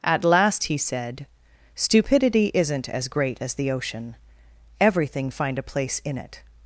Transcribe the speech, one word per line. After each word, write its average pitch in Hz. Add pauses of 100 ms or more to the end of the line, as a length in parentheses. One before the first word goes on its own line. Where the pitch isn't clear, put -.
At 160
last 180
he 151
said, 127 (480)
"Stupidity 226
isn't 147
as 127
great 135
as 127
the 135
ocean; 117 (640)
everything 156
find 135
a 131
place -
in 143
it." - (240)